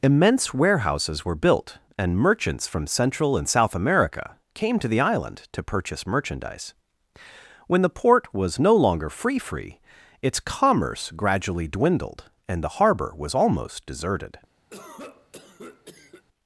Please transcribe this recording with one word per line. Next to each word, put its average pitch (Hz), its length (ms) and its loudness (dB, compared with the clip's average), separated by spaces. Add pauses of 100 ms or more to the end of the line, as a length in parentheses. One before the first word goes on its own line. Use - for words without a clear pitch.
Immense 165 480 4
warehouses 98 760 0
were 87 100 -2
built, - 440 0 (180)
and 90 200 0
merchants 110 520 0
from 76 180 -4
Central 135 500 0
and - 120 -2
South 117 260 2
America 113 600 -2 (180)
came 220 240 0
to - 80 -2
the 110 140 2
island 127 500 -2
to - 100 -8
purchase 90 460 -6
merchandise. - 720 -6 (880)
When 180 160 2
the 180 160 0
port 240 340 4
was 95 280 -2
no 208 160 6
longer 87 340 4
free 262 300 -4
free, - 400 -10 (420)
its - 180 -2
commerce 131 760 0
gradually 92 520 -2
dwindled 104 580 -2 (220)
and 85 160 -4
the - 160 -6
harbor 196 380 2
was 73 160 -6
almost 131 540 -2
deserted. 82 500 -6 (2000)